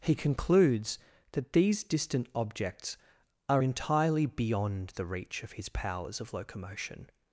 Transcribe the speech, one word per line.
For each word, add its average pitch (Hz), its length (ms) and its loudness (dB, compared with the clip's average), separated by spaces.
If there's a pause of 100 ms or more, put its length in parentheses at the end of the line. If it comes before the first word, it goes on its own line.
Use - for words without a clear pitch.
He 156 120 4
concludes 143 800 4 (360)
that 127 200 -4
these 202 300 4
distant 143 500 -2
objects 107 640 -6 (500)
are 139 160 4
entirely 151 640 2
beyond 104 680 -2
the 92 100 -4
reach 92 380 -6
of - 100 -14
his - 140 -10
powers 90 540 -6
of 113 120 -8
locomotion. - 760 -10 (240)